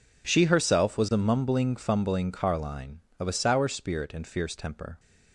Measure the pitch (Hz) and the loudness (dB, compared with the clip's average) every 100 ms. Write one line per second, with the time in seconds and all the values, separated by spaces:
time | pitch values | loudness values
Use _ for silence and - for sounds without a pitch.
0 | _ _ - 160 170 170 - 90 101 - | _ _ 0 2 4 4 4 4 2 0
1 | 107 110 101 123 127 127 127 123 - 104 | 0 2 2 0 0 0 0 -2 0 0
2 | 98 95 90 - 95 82 76 71 67 76 | 2 0 -2 -2 -2 0 -4 -8 -12 -16
3 | _ _ 92 - 120 131 139 - - 80 | _ _ -4 0 2 2 0 -4 -4 -4
4 | 71 82 80 90 82 - 82 76 - 85 | -4 -8 -6 -4 -4 -6 -8 -8 -12 -14
5 | _ _ _ | _ _ _